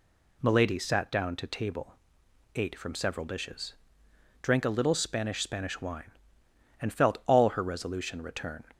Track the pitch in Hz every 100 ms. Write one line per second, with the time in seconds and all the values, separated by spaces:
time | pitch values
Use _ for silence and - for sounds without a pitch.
0 | _ _ _ _ 123 113 113 90 - 104
1 | - 104 90 87 - - 107 85 - -
2 | _ _ _ _ _ - 98 - 87 82
3 | 101 87 82 92 - - - - _ _
4 | _ _ _ _ - 127 127 110 131 165
5 | - 117 107 101 - 101 95 - 92 80
6 | - _ _ _ _ _ _ _ 110 -
7 | 127 - - 127 117 104 92 87 90 92
8 | - 85 82 - 87 78 -